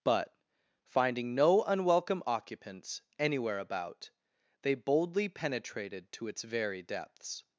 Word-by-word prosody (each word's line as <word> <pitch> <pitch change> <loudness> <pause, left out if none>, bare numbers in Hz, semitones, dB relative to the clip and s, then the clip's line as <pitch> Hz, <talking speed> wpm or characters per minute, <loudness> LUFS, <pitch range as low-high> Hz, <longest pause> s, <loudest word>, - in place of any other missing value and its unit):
But, - - +2 0.5
finding 125 -1 +1
no 170 +10 +7
unwelcome 180 -1 +3
occupants 105 -5 -5 0.2
anywhere 130 -9 +1
about, 100 - -6 0.5
they 140 0 +3
boldly 170 - +2
penetrated 105 - -5
to 115 - -7
its 105 - -6
very 110 -5 -2
depths. 85 - -8
125 Hz, 110 wpm, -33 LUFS, 110-170 Hz, 0.5 s, no